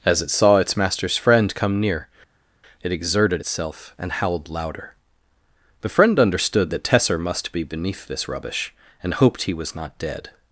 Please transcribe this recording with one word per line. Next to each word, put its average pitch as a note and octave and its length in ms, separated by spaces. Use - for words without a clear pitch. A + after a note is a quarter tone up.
As F2 200
it D2 80
saw G2+ 260
its - 180
master's F#2+ 400
friend A2+ 380
come G2+ 260
near, F#2+ 280
it F2+ 120
exerted F2 500
itself - 600
and F2 140
howled F2 380
louder. D#2+ 460
The A2 80
friend G3+ 300
understood F#2 520
that D#2+ 120
Tesser G2+ 360
must F2 340
be E2+ 100
beneath E2 440
this - 200
rubbish, - 460
and F2+ 120
hoped - 320
he F#2+ 100
was D#2+ 220
not D2+ 240
dead. - 320